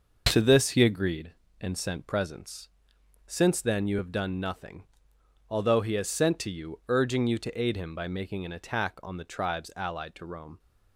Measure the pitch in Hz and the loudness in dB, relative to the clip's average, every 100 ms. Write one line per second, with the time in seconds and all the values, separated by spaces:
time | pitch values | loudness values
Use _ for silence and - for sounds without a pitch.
0 | _ _ - 120 113 135 - 131 117 92 | _ _ 2 4 6 6 6 4 4 4
1 | 95 80 78 _ _ _ 95 92 - 85 | -2 -2 -10 _ _ _ -6 -4 -6 -6
2 | - 104 90 73 - - - _ _ _ | -2 -2 -2 -6 -14 -16 -18 _ _ _
3 | _ _ - - 175 175 120 104 101 101 | _ _ -14 4 4 6 0 2 2 0
4 | 90 101 95 92 95 92 - - - _ | 0 -2 -2 -2 -4 -6 -12 -18 -20 _
5 | _ _ _ _ _ 107 107 113 110 104 | _ _ _ _ _ 0 4 4 4 -2
6 | 95 - 160 170 107 85 80 78 - 123 | -2 2 2 2 -4 -6 -10 -12 0 2
7 | 131 127 120 113 - - 120 101 85 80 | 2 2 2 0 -4 -2 -2 -2 -6 -6
8 | 87 90 95 98 87 85 - 117 98 - | -4 -4 -4 -6 -6 -10 -4 -2 -2 -4
9 | - 90 82 - 92 85 82 - 92 82 | -10 -10 -10 -4 -2 -2 -6 -8 -6 -6
10 | 80 - 85 85 78 78 _ _ _ | -10 -12 -12 -12 -12 -18 _ _ _